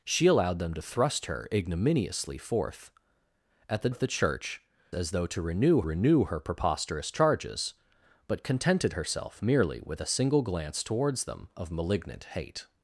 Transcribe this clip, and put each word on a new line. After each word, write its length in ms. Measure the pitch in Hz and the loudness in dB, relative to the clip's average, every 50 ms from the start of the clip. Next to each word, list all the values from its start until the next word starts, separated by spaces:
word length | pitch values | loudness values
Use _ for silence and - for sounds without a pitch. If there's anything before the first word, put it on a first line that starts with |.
| _ | _
She 220 | - - - 156 | -2 0 4 6
allowed 340 | 180 175 117 90 90 90 85 | 6 6 6 4 2 0 -2
them 140 | 85 82 82 | -2 -4 -4
to 80 | 80 | -6
thrust 460 | - - - 120 123 147 - - - | -8 -4 2 2 2 2 2 -4 -4
her 200 | - 76 58 57 - - | -4 -6 -6 -4 -2 -2
ignominiously 840 | 104 87 87 85 85 104 143 165 139 92 - - - - - 69 | 0 0 0 -2 2 2 4 4 2 0 -2 -4 -6 -6 -8 -8
forth. 540 | - - - 117 107 73 - - - - - _ _ _ _ _ _ _ _ _ _ _ _ _ _ _ - | -10 -6 -2 -2 0 0 -2 -6 -12 -20 -20 _ _ _ _ _ _ _ _ _ _ _ _ _ _ _ -4
At 120 | 110 107 | -4 -2
the 80 | - 127 | 0 -2
of 100 | 127 - | -2 0
the 80 | 135 | -4
church 560 | - - - - 80 67 - - - - - _ _ _ _ _ _ - | -4 0 0 0 0 0 -2 -8 -10 -10 -12 _ _ _ _ _ _ -4
as 180 | 82 90 80 | -4 -2 0
though 160 | 87 90 87 | 0 -2 -2
to 140 | 85 - 95 | -2 -2 -4
renew 400 | 82 82 82 92 123 165 175 123 | -2 -2 0 2 4 6 6 4
renew 420 | 82 78 80 85 104 143 170 147 95 | 4 2 0 2 4 6 6 6 4
her 160 | 82 85 78 | 2 -2 -6
preposterous 720 | - - 85 - - 87 76 - - - 80 76 - - | -4 -6 -4 0 2 0 0 0 -4 -6 -6 -6 -6 -8
charges, 640 | - - 156 156 143 - - - - - - - - _ _ _ _ _ _ _ _ _ _ | 2 4 4 4 4 0 -4 -8 -6 -6 -8 -8 -8 _ _ _ _ _ _ _ _ _ _
but 180 | - 107 90 - | -4 -4 -4 0
contented 500 | - 135 127 - 165 190 185 - 98 - | -2 -2 0 2 2 2 4 2 0 0
herself 480 | - 78 - - - - - - - | -2 -4 -4 -4 -6 -6 -8 -8 -2
merely 380 | 98 110 139 139 101 76 62 58 - | 0 2 4 4 4 2 0 -6 -8
with 180 | - 85 - | -10 -8 -6
a 60 | - | -4
single 340 | - - - 127 139 143 147 | -4 0 0 2 4 4 2
glance 400 | 123 101 90 82 78 76 - - | 2 2 -2 -2 -2 -4 -6 -8
towards 440 | - - 110 113 139 143 131 117 - | -4 -4 -2 0 0 -2 -2 -4 -6
them 240 | - - - - - _ | -6 -8 -10 -12 -16 _
of 160 | - 92 82 | -10 -8 -6
malignant 520 | 85 80 85 85 101 98 - - 57 - - | -4 -2 0 0 0 0 0 -6 -12 -12 -14
hate. 420 | - - 87 69 - - - - _ _ _ | -8 -8 -8 -8 -8 -12 -16 -16 _ _ _